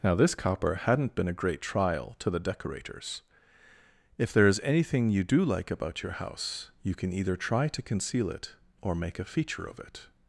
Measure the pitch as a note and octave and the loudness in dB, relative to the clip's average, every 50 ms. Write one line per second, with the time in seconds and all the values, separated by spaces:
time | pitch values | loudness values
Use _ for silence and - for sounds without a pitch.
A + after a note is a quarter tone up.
0 | - G2 F2 F2+ C#3+ F3 - - - F#2+ F#2 - F2 E2 E2 F2 - - B2 C#3+ | 4 4 6 6 4 4 2 0 -2 -2 0 0 0 -2 -2 0 2 2 2 2
1 | C#3 A#2 - - F#2 F2+ F2 - - F#2 D#2+ - - - - G#2 G2 F2+ E2 C#2+ | 2 -2 0 -2 -2 -2 -2 0 -2 -2 -2 -2 -8 -2 0 2 2 2 0 -2
2 | - - - _ - G#2+ F2 E2+ F2 F#2+ F#2+ - - - C#2 C2 - - - - | -6 -10 -14 _ -2 -2 -2 0 -2 -2 -4 -4 -8 -8 -8 -8 -12 -14 -14 -12
3 | - - - - _ _ _ _ _ _ _ - - - - - _ _ _ _ | -12 -12 -12 -12 _ _ _ _ _ _ _ -20 -20 -20 -20 -20 _ _ _ _
4 | _ _ - - A#2+ - - A2+ G#2 G2+ G2 G2+ - C#3 D3 E3 D#3+ - - B2+ | _ _ -4 -4 -2 2 6 8 8 8 8 6 2 2 2 2 2 2 2 2
5 | A#2 A2 G#2 G2 F#2 - B2+ E3 F#3+ D3 G2 F2+ F2+ - - - - E2 - - | 2 4 4 2 2 4 4 4 4 2 0 -2 -2 -4 -4 -4 -4 -6 -6 -6
6 | - F#2 - - - - - - - - - - - - _ _ - G2 F2 - | -8 -8 -6 -6 -8 -8 -8 -8 -8 -8 -8 -10 -12 -16 _ _ -4 -4 -2 -2
7 | - F#2 F2+ F#2+ F#2+ F#2 F2+ - - - A#2 A#2 D3 D#3 - - - - A#2 G2 | -2 -2 0 0 0 0 0 -2 0 0 0 0 0 0 -2 -6 -4 -2 -2 -2
8 | - - - B2+ G#2+ E2+ - - - - - _ _ _ _ _ - G2+ F2 E2+ | -2 -2 0 0 0 0 -4 -8 -12 -14 -16 _ _ _ _ _ -2 -2 0 0
9 | E2+ F2 - - F#2+ - - E3 D#3 - - - E2+ - - - - - - - | -2 -4 -4 -6 -8 -2 -2 -2 -2 -2 -6 -8 -8 -10 -10 -14 -16 -16 -18 -20
10 | - - _ _ _ | -20 -20 _ _ _